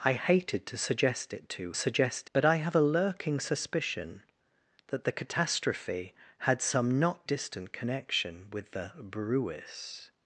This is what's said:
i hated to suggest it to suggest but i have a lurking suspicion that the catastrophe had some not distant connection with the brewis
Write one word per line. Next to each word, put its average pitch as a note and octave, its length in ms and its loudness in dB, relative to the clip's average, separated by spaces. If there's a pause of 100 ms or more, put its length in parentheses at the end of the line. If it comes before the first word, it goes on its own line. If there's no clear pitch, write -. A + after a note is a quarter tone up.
i C3+ 100 4
hated F3 540 2
to A#2 100 -8
suggest - 560 0
it F#2+ 160 -12
to F2+ 240 -8
suggest - 600 0
but C3+ 120 4
i D#3+ 120 6
have D#3+ 180 -2
a D#3+ 60 8
lurking D3+ 580 2
suspicion G2 840 -4 (640)
that - 180 -6
the B2+ 60 4
catastrophe A2+ 1000 -2 (260)
had B2+ 220 2
some B2+ 380 2
not E3+ 300 0
distant G2 500 -6
connection G#2 760 -4
with G#2 200 -8
the F2+ 280 -6
brewis G#2 1120 -4 (140)